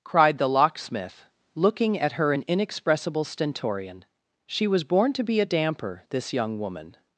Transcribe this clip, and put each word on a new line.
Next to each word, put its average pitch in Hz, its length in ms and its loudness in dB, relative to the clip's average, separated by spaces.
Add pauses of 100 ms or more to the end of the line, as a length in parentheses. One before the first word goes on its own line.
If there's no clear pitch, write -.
cried 156 360 4
the 135 100 2
locksmith, 131 760 0 (280)
looking 214 460 2
at 147 140 0
her 147 200 0
in 139 160 -2
inexpressible 160 760 -2
stentorian. 98 800 -6 (420)
'She - 200 -2
was 185 180 0
born 202 260 4
to 262 140 -4
be 220 160 0
a 202 40 2
damper, 156 640 -2
this 131 240 -4
young 110 240 -2
woman! 90 380 -8 (240)